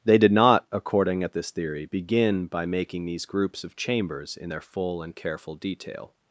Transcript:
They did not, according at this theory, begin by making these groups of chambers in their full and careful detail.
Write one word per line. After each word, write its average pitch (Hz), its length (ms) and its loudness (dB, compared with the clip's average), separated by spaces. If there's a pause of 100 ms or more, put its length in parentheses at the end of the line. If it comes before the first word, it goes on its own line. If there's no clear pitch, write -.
They 110 140 8
did 107 140 8
not, 110 400 6
according 95 520 0
at 85 120 -6
this 85 160 -4
theory, 76 360 -6
begin 95 600 0
by 85 200 -6
making 90 380 -4
these 85 220 -8
groups 98 380 -4
of 85 100 -14
chambers 82 640 -6
in 87 140 -10
their 78 120 -8
full 90 400 -6
and 82 140 -12
careful 78 400 -8
detail. - 560 -10 (200)